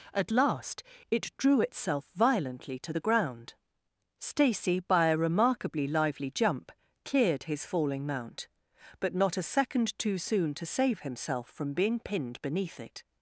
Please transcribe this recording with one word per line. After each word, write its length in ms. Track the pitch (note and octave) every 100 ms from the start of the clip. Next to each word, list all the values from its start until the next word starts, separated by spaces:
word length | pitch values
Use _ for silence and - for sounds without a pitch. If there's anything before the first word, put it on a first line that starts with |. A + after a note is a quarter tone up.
| -
At 180 | G3+ F3+
last 540 | A3+ C#4 C#3 - - - - -
it 200 | A#3 - -
drew 240 | C4+ C#4
itself 500 | G3 - - C#3+ - F3
violently 640 | A#3+ A#3 C3+ B2+ - C3
to 140 | -
the 80 | D#3+
ground. 560 | G#3 A3+ D#3 A#2 A#2 _ _ _ _ _ _ _
Stacy, 600 | - - C#4+ G#3 - F3+
by 280 | - F3+ E3
a 100 | D#3+
remarkably 720 | E3 F3 A#3+ B3 D#3+ D#3 C#3
lively 440 | D#3 D#3 - C#3
jump, 400 | - A3 C3+ - - _ _
cleared 380 | - C#4 G#3+ C#3
his 220 | - D3+
falling 400 | - F3+ D3 C#3
mount, 420 | C#3+ C3+ A#2 - - _ _ _ - -
but 140 | F#3
not 240 | F3+ F#3+ F#3
a 60 |
second 540 | E3+ - C4+ B3 A3+ -
too 200 | A3 F#3+
soon 360 | - G#3+ D#3+
to 100 | C#3+
save 360 | E3 - C4+ G#3
himself 480 | C#3 B2 - B2+ -
from 240 | - C#3+
being 260 | C#3+ G#3 A#3
pinned 420 | - G3 B2 B2
beneath 380 | C#3 E3 F3+ -
it. 240 | A#2 - _ _